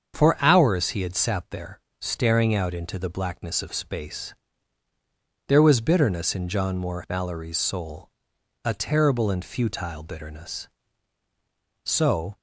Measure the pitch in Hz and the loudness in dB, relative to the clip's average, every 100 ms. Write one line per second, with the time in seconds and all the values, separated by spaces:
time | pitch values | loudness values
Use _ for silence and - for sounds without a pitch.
0 | _ - 151 - 143 180 131 92 - 104 | _ 2 4 4 4 6 4 2 -2 -4
1 | 90 - - 95 - 95 85 - _ _ | -4 -2 -2 -4 -6 -10 -10 -16 _ _
2 | - - 120 117 113 107 92 87 85 92 | -10 0 2 4 4 2 0 -4 -6 -4
3 | 90 95 92 - 85 - 95 - - 87 | -4 -4 -6 -6 -6 -6 -6 -10 -8 -8
4 | 73 - - - _ _ _ _ _ _ | -8 -12 -14 -18 _ _ _ _ _ _
5 | _ _ _ _ - 143 156 123 117 175 | _ _ _ _ 4 6 8 6 4 4
6 | 123 87 - 95 90 95 95 92 90 87 | 2 0 -2 -2 -2 0 0 -2 -4 -6
7 | - 92 90 82 82 85 - 92 80 76 | -4 -4 -4 -6 -6 -6 -4 -4 -6 -12
8 | - _ _ _ _ _ 120 110 - 151 | -16 _ _ _ _ _ -6 -4 -2 2
9 | 151 123 107 92 - - 117 - 87 78 | 4 4 0 0 -4 -2 -2 -2 -6 -8
10 | 78 78 76 76 80 - - _ _ _ | -10 -10 -10 -12 -12 -12 -12 _ _ _
11 | _ _ _ _ _ _ _ _ - - | _ _ _ _ _ _ _ _ -4 0
12 | 156 87 87 - | 2 2 -2 -8